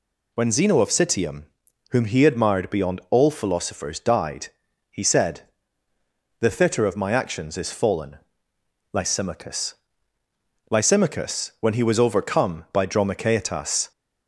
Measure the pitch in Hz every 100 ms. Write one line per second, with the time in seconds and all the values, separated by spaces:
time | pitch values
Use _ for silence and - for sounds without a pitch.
0 | _ _ _ - 117 113 208 156 101 -
1 | 175 104 80 71 76 _ _ _ _ 127
2 | 110 127 151 120 107 95 92 104 92 92
3 | _ 120 151 151 101 87 - - 73 82
4 | - 117 78 69 - _ _ _ _ -
5 | 101 143 92 78 _ _ _ _ _ _
6 | _ _ _ _ 113 - 175 - 104 101
7 | 98 123 - - 78 90 85 - 113 87
8 | 71 69 _ _ _ _ _ _ _ 104
9 | - - 95 85 - - - - _ _
10 | _ _ _ _ _ _ _ 110 - 202
11 | 185 - - - - _ 110 113 113 110
12 | 120 104 - 165 113 82 - 98 95 107
13 | 98 92 113 113 - 80 73 - - _
14 | _ _